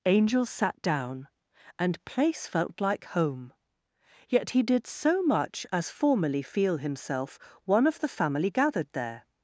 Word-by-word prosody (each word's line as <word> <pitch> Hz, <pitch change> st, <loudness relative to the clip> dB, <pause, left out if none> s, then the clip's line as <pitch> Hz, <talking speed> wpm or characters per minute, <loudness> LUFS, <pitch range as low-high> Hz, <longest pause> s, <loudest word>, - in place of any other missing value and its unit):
Angel 215 Hz, +6 st, +5 dB
sat -, -, -2 dB
down, 135 Hz, -5 st, -2 dB, 0.5 s
and 180 Hz, -1 st, -1 dB
place 310 Hz, +5 st, 0 dB
felt 170 Hz, +2 st, -2 dB
like 200 Hz, +1 st, 0 dB
home; 135 Hz, -7 st, -2 dB, 0.8 s
yet 245 Hz, -1 st, +2 dB
he 255 Hz, 0 st, +4 dB
did 250 Hz, -2 st, +2 dB
so 330 Hz, +5 st, +1 dB
much 300 Hz, -5 st, 0 dB
as 175 Hz, -3 st, -1 dB
formerly 170 Hz, -, +2 dB
feel 190 Hz, +2 st, 0 dB
himself 135 Hz, -2 st, -5 dB, 0.3 s
one 210 Hz, +8 st, +5 dB
of 315 Hz, 0 st, +1 dB
the 305 Hz, -, 0 dB
family 155 Hz, -, 0 dB
gathered 260 Hz, -, +1 dB
there. 120 Hz, -3 st, -6 dB
185 Hz, 145 wpm, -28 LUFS, -, 0.8 s, Angel